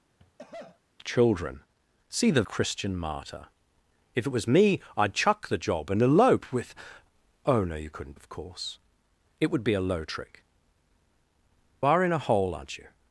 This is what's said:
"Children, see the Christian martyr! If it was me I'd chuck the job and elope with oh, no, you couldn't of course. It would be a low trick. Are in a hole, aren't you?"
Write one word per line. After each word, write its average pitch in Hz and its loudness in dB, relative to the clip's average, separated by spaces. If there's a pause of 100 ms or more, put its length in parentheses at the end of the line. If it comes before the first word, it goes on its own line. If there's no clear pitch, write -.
(1040)
"Children, 87 0 (480)
see - 2
the 127 4
Christian 98 -4
martyr! 73 -8 (680)
If 117 -2
it 139 -4
was 117 -2
me 180 4 (160)
I'd 104 2
chuck - -2
the 104 0
job 82 -4
and 101 2
elope 151 4
with 120 -6 (720)
oh, 120 2
no, 85 -4
you 78 -10
couldn't 69 -14
of - -20
course. - -12 (640)
It 156 0
would 123 -4
be 117 2
a 98 0
low 92 -2
trick. - -12 (1400)
Are 165 4
in 175 0
a 156 0
hole, 98 0
aren't 71 -12
you?" - -20 (240)